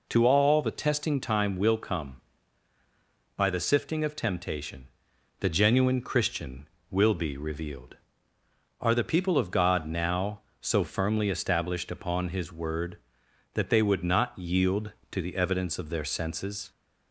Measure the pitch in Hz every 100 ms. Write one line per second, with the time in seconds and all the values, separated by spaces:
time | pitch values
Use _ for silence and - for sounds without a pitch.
0 | _ 117 117 143 143 151 127 - 151 147
1 | 160 143 - 107 104 92 107 113 - 87
2 | 69 65 _ _ _ _ _ _ _ _
3 | _ _ _ - 98 90 - 143 - 156
4 | 151 - 113 90 - 78 - 69 65 _
5 | _ _ _ _ 95 80 107 127 127 127
6 | 123 123 110 - 71 65 73 _ _ 92
7 | 110 87 82 69 78 73 78 67 64 -
8 | _ _ _ _ _ _ _ _ 117 117
9 | 110 170 180 156 92 98 90 90 78 85
10 | 85 90 101 110 _ _ - 104 87 -
11 | 98 107 104 90 - 85 85 90 - 85
12 | 90 87 90 92 78 80 82 80 87 95
13 | _ _ _ _ _ - 98 113 104 92
14 | 87 92 120 - 87 92 92 98 104 _
15 | _ 98 85 92 87 90 90 - 76 80
16 | 76 - 82 - 98 104 - _ _ _
17 | _